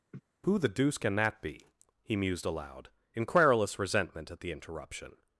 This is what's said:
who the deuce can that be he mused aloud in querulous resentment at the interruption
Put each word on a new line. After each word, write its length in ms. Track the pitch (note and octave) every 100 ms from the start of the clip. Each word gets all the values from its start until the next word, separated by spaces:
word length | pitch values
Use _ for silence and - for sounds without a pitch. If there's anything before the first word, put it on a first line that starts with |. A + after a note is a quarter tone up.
| _ - _ _
who 140 | - G#3
the 100 | C3+
deuce 300 | G2 C#3+ -
can 160 | A2
that 260 | G2+ A2 -
be 240 | E2 C2 - _ _ _
he 140 | - G#2
mused 280 | F#2+ F2+
aloud 460 | F#2+ D#2+ C#2+ C2+ - _ _
in 140 | - A#2
querulous 500 | F3 D#3 A#2 G2+ -
resentment 540 | F#2+ G#2+ F2 E2 D2+
at 100 | E2+
the 100 | F2+
interruption 680 | D2+ - D#2+ C#2 - C2 - _